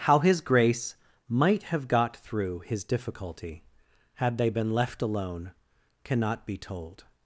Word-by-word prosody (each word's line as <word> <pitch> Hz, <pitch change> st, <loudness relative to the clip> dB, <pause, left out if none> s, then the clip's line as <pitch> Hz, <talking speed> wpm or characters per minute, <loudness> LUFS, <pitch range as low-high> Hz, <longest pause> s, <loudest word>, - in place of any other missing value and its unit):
How 145 Hz, -1 st, +8 dB
his 180 Hz, +2 st, +5 dB
Grace 120 Hz, -3 st, +3 dB, 0.3 s
might 170 Hz, -, +4 dB
have 165 Hz, -9 st, -4 dB
got 120 Hz, -2 st, +2 dB
through 95 Hz, -6 st, -5 dB
his 105 Hz, +2 st, -5 dB
difficulty 90 Hz, -8 st, -6 dB, 0.5 s
had 120 Hz, -1 st, -1 dB
they 120 Hz, -1 st, +4 dB
been 110 Hz, 0 st, -1 dB
left 120 Hz, +2 st, 0 dB
alone, 95 Hz, -5 st, -4 dB, 0.5 s
cannot 115 Hz, -4 st, -1 dB
be 100 Hz, -3 st, -5 dB
told. 90 Hz, -5 st, -12 dB
115 Hz, 140 wpm, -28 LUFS, 95-125 Hz, 0.5 s, How